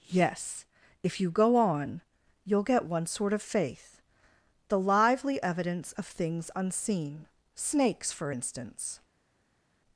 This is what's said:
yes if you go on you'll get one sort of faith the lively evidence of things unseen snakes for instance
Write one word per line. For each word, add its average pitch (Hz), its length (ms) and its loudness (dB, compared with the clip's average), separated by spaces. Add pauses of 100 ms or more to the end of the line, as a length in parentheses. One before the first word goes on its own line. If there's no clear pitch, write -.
yes - 560 0 (380)
if - 180 -2
you 180 80 0
go 214 260 6
on 170 460 2 (440)
you'll 202 180 2
get 247 220 2
one 165 200 -2
sort 202 280 -2
of 208 100 -2
faith - 580 -4 (680)
the 202 100 2
lively 226 640 4
evidence 175 480 -2
of - 140 -8
things 165 500 -4
unseen 175 720 -4 (300)
snakes - 580 0
for 147 180 -6
instance - 720 -8 (960)